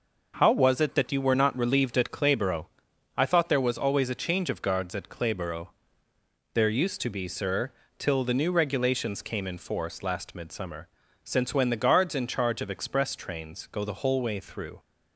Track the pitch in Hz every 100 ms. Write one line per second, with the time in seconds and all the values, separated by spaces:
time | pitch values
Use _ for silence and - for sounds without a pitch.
0 | _ _ _ - 170 254 131 127 151 -
1 | 127 139 135 131 139 127 120 139 131 131
2 | 120 - 143 131 98 82 80 _ _ _
3 | _ - 131 175 165 143 123 123 139 143
4 | 127 123 - 185 185 - 101 95 92 101
5 | - - 120 98 85 82 85 _ _ _
6 | _ _ _ _ _ 113 107 110 190 -
7 | 123 98 92 - 95 95 131 _ _ _
8 | - 135 123 123 165 175 151 131 123 127
9 | 117 101 - 107 95 90 - 101 82 -
10 | 95 90 - 90 82 - 92 78 82 _
11 | _ _ - 131 123 143 127 113 123 165
12 | 185 139 120 - 120 117 98 95 - 135
13 | 139 - - 82 78 80 - 104 104 98
14 | 135 135 120 104 - - 80 87 _ _
15 | _